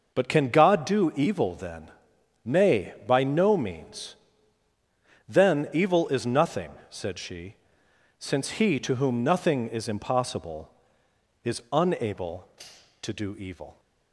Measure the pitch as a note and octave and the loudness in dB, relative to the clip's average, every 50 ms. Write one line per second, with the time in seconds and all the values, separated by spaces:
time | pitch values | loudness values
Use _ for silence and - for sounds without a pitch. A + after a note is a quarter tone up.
0 | _ _ _ C3+ B2+ - - D#3+ C#3+ A#2+ G#2 D#3 D3+ F3+ G#3 E3+ C#3 - G3 G#3+ | _ _ _ -4 -4 2 2 2 2 4 6 6 8 8 6 2 0 -2 0 2
1 | F#3 D3+ - C#3 C#3+ F#3+ G#3 F3 A#2+ F#2 E2 C#2+ F#2+ F2 E2 D#2+ D#2+ D#2+ - _ | 2 0 2 0 0 0 0 0 -2 -2 -2 -8 -10 -10 -10 -12 -16 -18 -20 _
2 | _ _ _ _ _ _ _ _ _ A2 C3 F3 G#3 F#3+ C#3 G2+ F2 - - - | _ _ _ _ _ _ _ _ _ 0 2 4 4 4 4 2 0 -6 -14 -16
3 | - - B2+ C3 C3+ C#3 C#3+ E3 F#3 G#3 G#3+ F3 B2 G2 E2+ D#2 D#2+ - - - | 0 2 2 2 4 2 0 2 2 2 2 0 -2 -4 -8 -10 -16 -16 -16 -16
4 | - - - _ _ _ _ _ _ _ _ _ _ _ _ _ _ _ _ _ | -16 -16 -18 _ _ _ _ _ _ _ _ _ _ _ _ _ _ _ _ _
5 | _ _ _ _ _ - A2 E3+ F#3+ G3 D#3 C#3+ D3+ D#3 - D3+ F#3+ F#3+ F3+ E3+ | _ _ _ _ _ 0 4 4 6 6 4 2 -2 -2 0 0 2 4 2 2
6 | E3 - C3+ B2 G#2+ A#2+ A#2+ C#3+ E3 - - G2+ F2 D2 - - - _ - - | 2 2 -2 -2 -2 0 2 2 2 2 -2 -8 -10 -10 -14 -20 -20 _ -14 -8
7 | - G#2 F2+ F2+ - - F#2 F2 E2+ G2+ - _ _ _ _ _ _ _ _ _ | -8 -8 -8 -8 -10 -12 -12 -12 -12 -14 -16 _ _ _ _ _ _ _ _ _
8 | _ _ _ _ - - D#3 C#3 C3+ - - - A3 G#3+ D3+ B2+ - - C3 A#2+ | _ _ _ _ -6 -4 -2 -2 -2 -4 0 2 2 2 2 0 0 -2 -2 0
9 | C#3+ C3 B2 A#2 A#2 C#3+ F3+ F#3 - F3+ D3 B2+ A2+ G#2+ A2 A2+ G#2+ A#2 G#2+ G2+ | 0 0 0 0 2 2 0 2 2 0 0 0 -2 -4 -6 -6 -4 -4 -6 -6
10 | - - B2+ B2+ B2 - - G2+ - E2+ D#2+ D#2 D#2+ - _ _ _ _ _ _ | -4 0 0 0 0 -2 -8 -8 -10 -10 -12 -12 -14 -18 _ _ _ _ _ _
11 | _ _ _ _ _ _ _ _ _ A#2+ A2+ - - _ - D3+ F3 F#3 E3+ - | _ _ _ _ _ _ _ _ _ -6 -6 -6 -8 _ 0 2 2 2 0 -2
12 | B2 G#2 G2 - F#2 E2+ F2 F#2+ - _ _ _ - - - - _ _ _ _ | -4 -6 -4 -6 -8 -10 -10 -12 -16 _ _ _ -20 -20 -20 -20 _ _ _ _
13 | - - G#2 - G#2+ F#2+ G#2 A2 G2 F#2 F2 _ D#2 - - _ _ _ _ _ | -10 -10 -6 -6 -6 -8 -8 -10 -12 -12 -12 _ -16 -18 -18 _ _ _ _ _
14 | _ _ | _ _